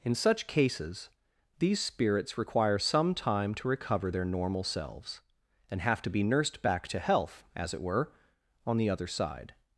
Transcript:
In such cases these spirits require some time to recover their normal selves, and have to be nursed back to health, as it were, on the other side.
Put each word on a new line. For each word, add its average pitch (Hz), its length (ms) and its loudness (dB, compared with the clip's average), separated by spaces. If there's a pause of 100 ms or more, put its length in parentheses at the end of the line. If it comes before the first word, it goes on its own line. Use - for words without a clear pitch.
In 120 120 2
such 220 320 2
cases 107 640 0 (500)
these 175 200 2
spirits 104 600 0
require 107 400 2
some 160 340 2
time 101 400 0
to - 140 -6
recover 101 440 0
their 90 140 -2
normal 92 400 -2
selves, - 560 -8 (500)
and 95 120 -4
have 113 220 0
to 98 60 -4
be 101 140 2
nursed 135 380 2
back 92 260 0
to 95 120 -4
health, 95 440 0 (100)
as 85 200 -4
it - 80 -8
were, 98 320 -2 (520)
on 117 120 0
the 110 120 2
other 90 180 -2
side. 73 480 -6 (220)